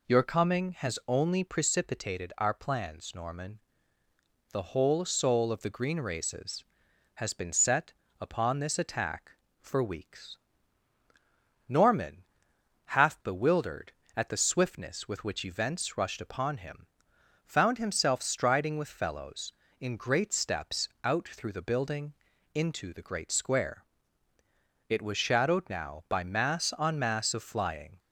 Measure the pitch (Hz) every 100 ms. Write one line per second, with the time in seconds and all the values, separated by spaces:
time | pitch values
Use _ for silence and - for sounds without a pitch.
0 | - 123 131 165 175 180 185 175 131 -
1 | - 127 165 185 180 - 151 - - 127
2 | - 92 90 - 107 - - 131 87 78
3 | - 90 85 85 92 107 _ _ _ _
4 | _ _ _ _ _ 104 92 131 135 156
5 | 180 - 135 120 113 110 104 - 127 170
6 | 113 82 - 82 - - _ _ _ _
7 | _ - 107 - 87 - - 135 - _
8 | _ _ - - 117 139 147 - 165 -
9 | 87 82 - _ _ _ - 135 113 82
10 | - - - - _ _ _ _ _ _
11 | _ _ _ _ _ _ - 131 226 190
12 | 78 85 _ _ _ _ _ _ - 131
13 | 151 - 113 92 127 175 110 73 - _
14 | _ - 117 110 - - 180 - 85 -
15 | - 104 107 - 95 90 113 175 - -
16 | 95 - 92 - 135 135 90 - - _
17 | _ _ _ _ _ 147 196 240 220 -
18 | 151 131 - - 123 135 151 151 147 -
19 | 85 73 71 - - _ _ _ 127 113
20 | 120 147 208 - - 85 - - - _
21 | 120 156 - - 113 92 87 123 139 147
22 | 147 - _ _ _ 151 165 - 90 85
23 | - 85 85 - - 131 82 - _ _
24 | _ _ _ _ _ _ _ _ _ 110
25 | 104 101 - 120 139 180 - 92 76 76
26 | _ 95 90 104 131 165 - - 156 156
27 | 120 110 - 113 - 110 90 78 76 -
28 | _